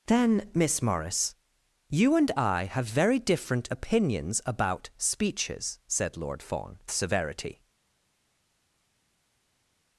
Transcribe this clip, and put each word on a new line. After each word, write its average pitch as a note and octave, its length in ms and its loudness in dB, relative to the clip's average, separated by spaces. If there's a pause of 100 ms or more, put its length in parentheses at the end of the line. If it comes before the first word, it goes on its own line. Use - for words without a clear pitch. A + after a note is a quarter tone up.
"Then, A3+ 460 4
Miss D#3+ 280 2
Morris, F2+ 540 -2 (540)
you A#3 260 4
and D#4 220 4
I F#2+ 280 0
have B2 200 -4
very E3 340 2
different C3 500 0
opinions B2 760 0
about G2+ 520 -2
speeches," - 920 -4
said - 280 -2
Lord C#2+ 260 -6
Fawn, G1+ 380 -6 (120)
severity. E2+ 720 -2 (2250)